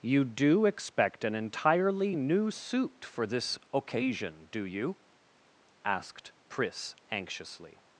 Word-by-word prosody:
"You 135 +4 +4
do 145 - +5
expect 205 - +1
an 110 - 0
entirely 175 - +3
new 175 +9 +2
suit 255 +5 -3
for 115 - -3
this 120 +2 -1 0.2
occasion, 105 -12 -2
do 110 -2 -4
you?" 100 - -4 0.9
asked - - -3 0.2
Pris, - - -3 0.2
anxiously. - - -7
135 Hz, 115 wpm, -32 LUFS, -, 0.9 s, do